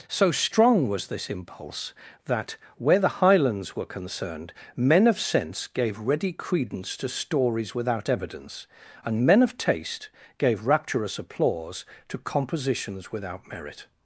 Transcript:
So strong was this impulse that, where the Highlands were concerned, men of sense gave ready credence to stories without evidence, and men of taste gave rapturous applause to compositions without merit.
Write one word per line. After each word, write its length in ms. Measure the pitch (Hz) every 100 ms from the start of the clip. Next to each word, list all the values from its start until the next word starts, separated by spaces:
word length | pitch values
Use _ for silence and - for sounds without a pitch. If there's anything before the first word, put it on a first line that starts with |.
| -
So 240 | - 190
strong 560 | - - - 233 220 120
was 200 | 101 -
this 220 | 110 -
impulse 640 | 95 87 - 76 - - - - -
that, 320 | - 117 104 - - _
where 220 | 123 190
the 220 | 185 -
Highlands 540 | 185 196 131 101 92
were 100 | -
concerned, 680 | 90 101 90 - 90 80 80 - -
men 320 | - 127 165 233
of 120 | 202
sense 480 | - 143 80 - -
gave 320 | - 117 104
ready 340 | 110 151 190
credence 640 | - - 175 110 95 - -
to 120 | 127
stories 680 | - - 151 127 113 107
without 340 | 120 120 113 -
evidence, 580 | 127 - 73 71 - - - - -
and 200 | 117 110
men 180 | 131 208
of 140 | 254 -
taste 520 | - 90 80 - - _ - _
gave 280 | 135 101
rapturous 540 | 110 147 - 123 107 -
applause 680 | 87 - 147 85 80 92 - - _
to 80 | 139
compositions 920 | - 143 135 160 135 - - 95 -
without 360 | 107 95 90 -
merit. 380 | 87 73 - - _